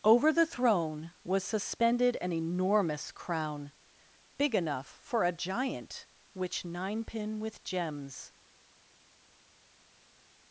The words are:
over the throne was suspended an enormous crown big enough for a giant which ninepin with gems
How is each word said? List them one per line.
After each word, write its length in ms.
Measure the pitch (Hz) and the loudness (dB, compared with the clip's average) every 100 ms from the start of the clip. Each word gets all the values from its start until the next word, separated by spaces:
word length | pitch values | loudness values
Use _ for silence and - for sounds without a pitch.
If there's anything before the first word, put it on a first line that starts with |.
over 300 | 214 233 294 | 8 6 6
the 140 | 302 | 4
throne 680 | 320 - 240 190 160 151 165 - | 0 2 4 4 2 -4 -10 -12
was 180 | - 190 | 0 0
suspended 720 | - 214 - - 233 240 247 - | 2 -4 -4 0 2 4 2 2
an 100 | 180 | -2
enormous 800 | 165 165 180 185 208 175 151 - | -2 0 0 2 2 2 -2 -8
crown 600 | - - 165 156 147 143 _ _ _ _ _ _ - | -12 -4 -2 -2 -6 -10 _ _ _ _ _ _ -2
big 180 | 285 | 0
enough 460 | 220 165 135 - - | 2 0 -2 -6 -18
for 220 | - 233 | -4 2
a 80 | 175 | 2
giant 720 | 170 185 196 262 135 - - - _ _ | 0 -4 -2 -2 -4 -8 -14 -16 _ _
which 300 | 185 185 - | -6 -4 -4
ninepin 760 | 175 175 190 220 226 226 214 214 | -6 -6 -4 -4 -4 -6 -4 -4
with 240 | 220 - | -6 -8
gems 680 | - 185 165 147 139 - - _ _ _ _ _ _ _ _ _ _ _ _ _ _ _ _ _ _ _ _ _ _ | -6 -2 -2 -4 -10 -12 -16 _ _ _ _ _ _ _ _ _ _ _ _ _ _ _ _ _ _ _ _ _ _